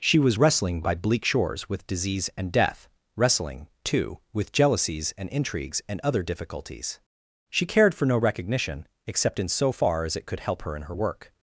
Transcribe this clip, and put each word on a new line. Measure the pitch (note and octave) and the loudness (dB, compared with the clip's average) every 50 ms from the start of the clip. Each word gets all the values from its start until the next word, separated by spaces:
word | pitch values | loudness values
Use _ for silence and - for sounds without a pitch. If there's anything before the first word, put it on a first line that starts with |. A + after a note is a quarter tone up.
| - | 2
She | - - | 4 4
was | D#3 C#3 C3 G#2+ | 6 6 6 4
wrestling | G#2 C#3 D#3 - - G#2 F2+ F2 E2 | 6 4 4 4 2 0 0 -2 0
by | D#2+ - F2 | 0 -2 -2
bleak | E2+ F2+ G#2+ A#2 A2 - | 0 0 0 0 0 0
shores | - - C3 F#2 - - - - - | 0 0 2 0 0 -2 -8 -6 -6
with | G2 F2+ - | -6 -6 -4
disease | - G2 F2 F2+ G2 F#2+ F#2+ F2 - _ | -6 -6 -4 -2 -2 -2 -2 -4 -4 _
and | - F#2+ F2+ F#2+ | -6 -6 0 2
death, | A#2+ G2+ - - - - _ _ _ _ _ _ | 4 2 2 0 -8 -20 _ _ _ _ _ _
wrestling, | G#2 A#2 B2+ - - E2+ D2 C2 C2+ D2+ - _ _ _ | 0 2 2 2 0 -2 -6 -8 -12 -16 -18 _ _ _
too, | - - B2 D2 G#1 - - _ _ - | -2 0 0 0 -2 -6 -14 _ _ -4
with | G#2+ G2+ - - | -4 -4 0 2
jealousies | - C#3 C#3+ A#2+ F#2 - - E2 D#2 D#2 - - | 4 4 4 4 2 0 -4 -4 -4 -6 -6 -6
and | - F#2+ - | -8 -10 -4
intrigues | A2 C#3+ C#3+ - - E2 C#2 C#2+ D2 - - - | -4 -4 -4 -2 -4 -6 -6 -4 -6 -8 -6 -6
and | G#2 - - | -8 -4 -2
other | C#3+ B2+ G2+ F2 | -2 -2 -2 -2
difficulties. | E2+ E2+ - E2+ - - C#2 - - C2 A1+ A#1 - - - _ _ _ _ _ _ _ _ _ _ | -2 -6 -6 -6 -8 -8 -10 -10 -10 -12 -10 -10 -10 -12 -12 _ _ _ _ _ _ _ _ _ _
She | - - F3+ | -2 -2 -2
cared | F3 - G#3+ G#3+ G3 - | 2 4 6 6 6 4
for | - D3+ | 2 2
no | C3 B2 | 4 4
recognition, | A#2 A2+ A2 - - F2 F#2+ A#2+ B2+ - - D2 C#2+ - _ _ _ _ | 4 2 2 0 0 -4 -2 -2 -2 -2 -4 -6 -10 -12 _ _ _ _
except | - - - - A2+ - - | -6 -4 0 0 0 0 0
in | F#2+ F2 | -4 -2
so | - - C#3+ C3+ | 0 0 0 0
far | A#2+ - C#3 G2+ E2 D#2+ E2 | 2 2 2 2 2 0 -2
as | E2 - | -2 -4
it | - - | -6 -6
could | - - - | -6 -8 -6
help | - - F#2 - | -4 -4 -4 -4
her | - F2 D2+ | -4 -8 -6
in | D2 | -6
her | D2+ D#2+ F2 | -8 -8 -4
work. | F2+ A2 F#2+ - _ - - _ _ _ | -2 -2 -2 -2 _ -18 -20 _ _ _